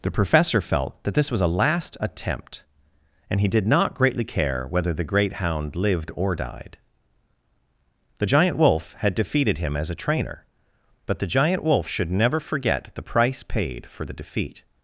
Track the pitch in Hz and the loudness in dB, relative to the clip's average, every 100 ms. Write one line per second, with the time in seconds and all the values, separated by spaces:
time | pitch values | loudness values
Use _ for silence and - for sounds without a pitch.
0 | - - 98 160 175 104 - 71 67 - | 0 0 4 4 4 0 2 -2 -2 -4
1 | - 98 147 104 87 90 131 170 - - | -2 0 0 2 2 2 0 0 -4 -6
2 | - - - 69 - - _ _ _ _ | -6 -4 -4 -6 -8 -16 _ _ _ _
3 | _ _ _ 98 101 110 101 151 190 - | _ _ _ 0 2 2 2 2 0 0
4 | 131 - 117 90 73 65 64 87 87 78 | 0 0 -4 -2 -2 -2 -2 0 0 -2
5 | 78 101 101 - 87 80 76 82 101 87 | 0 0 0 -2 -2 -2 -4 -2 0 0
6 | 80 - 95 82 62 57 - - _ _ | -4 -4 -2 -2 -6 -8 -16 -20 _ _
7 | _ _ _ _ _ _ _ _ _ _ | _ _ _ _ _ _ _ _ _ _
8 | _ _ 101 139 180 - 147 80 - - | _ _ 2 4 4 4 4 4 -2 -2
9 | 107 95 104 147 127 76 78 73 78 85 | 0 0 0 0 0 0 -2 -2 -2 -4
10 | - 156 98 - _ _ _ _ _ _ | -2 -2 -4 -8 _ _ _ _ _ _
11 | - 98 92 131 156 185 160 120 78 - | -6 -2 0 2 2 0 2 2 0 -4
12 | 82 95 117 156 - 147 127 67 - - | 0 2 2 0 -4 -2 0 -2 -4 -14
13 | - 117 120 131 - 117 80 60 - - | -2 2 2 0 -2 -2 -2 -6 -12 -10
14 | 80 85 78 - 82 - _ _ | -8 -8 -6 -4 -4 -8 _ _